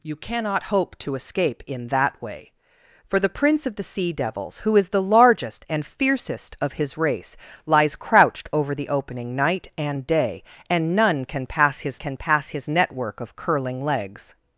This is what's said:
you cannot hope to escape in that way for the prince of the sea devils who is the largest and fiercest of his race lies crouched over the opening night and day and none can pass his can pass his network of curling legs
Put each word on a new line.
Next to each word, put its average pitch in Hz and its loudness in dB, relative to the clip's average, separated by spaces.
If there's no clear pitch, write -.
you 151 -8
cannot 214 -4
hope - 0
to 135 -4
escape 143 -2
in 123 -8
that 135 0
way 101 -12
for 196 0
the 185 2
prince 294 2
of 220 -2
the 196 -6
sea 175 -2
devils 113 -4
who 214 0
is 196 6
the 196 2
largest 214 4
and 151 -4
fiercest - -2
of 143 -2
his 143 -4
race 143 -2
lies 151 4
crouched - 4
over 143 -2
the 139 -6
opening 123 -4
night 151 0
and 143 -6
day 123 0
and 170 0
none 180 2
can 131 -6
pass 147 2
his 139 -6
can 139 -6
pass 151 -2
his 147 -8
network 131 -2
of - -10
curling 131 -2
legs 110 -6